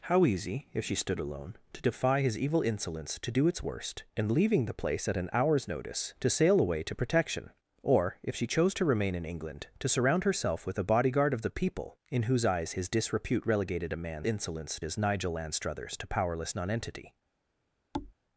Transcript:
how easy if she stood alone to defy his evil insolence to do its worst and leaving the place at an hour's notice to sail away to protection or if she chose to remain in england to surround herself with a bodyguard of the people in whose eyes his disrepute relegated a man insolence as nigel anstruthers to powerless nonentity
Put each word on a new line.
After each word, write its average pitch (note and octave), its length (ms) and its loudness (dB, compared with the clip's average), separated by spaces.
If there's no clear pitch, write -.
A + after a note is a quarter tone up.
how F3+ 200 6
easy G2+ 480 0
if - 100 0
she G2+ 120 -2
stood - 240 -2
alone C#2+ 380 -6
to - 80 -14
defy B2+ 400 2
his A#2+ 160 0
evil D3 260 2
insolence F2 580 -4
to - 80 -6
do C3 180 4
its F3 140 0
worst - 420 -6
and G#2+ 140 0
leaving B2 340 4
the G2 80 -4
place - 340 0
at G#2 80 0
an F2+ 160 -2
hour's C#3 360 2
notice B1 540 -6
to B2+ 80 2
sail F3 300 6
away F2 240 2
to - 120 -6
protection - 560 0
or G2+ 400 4
if - 120 -4
she A#2+ 120 -2
chose F3 280 2
to F#3+ 100 0
remain G#2 280 2
in F2 120 -4
england D#2 420 -8
to - 120 -2
surround C#3 340 2
herself G2+ 420 0
with F#2+ 140 -2
a G2 40 0
bodyguard C3 520 2
of A2+ 80 -6
the G#2+ 80 -2
people - 460 -4
in A#2+ 140 0
whose A#2 220 2
eyes F2 260 0
his F#2 180 -4
disrepute - 560 0
relegated F2+ 480 0
a E2 100 -4
man D#2+ 220 -6
insolence E2+ 580 -4
as D#2+ 160 -4
nigel F#2+ 420 0
anstruthers D#2 580 -6
to - 100 -12
powerless E2+ 460 -2
nonentity - 640 -6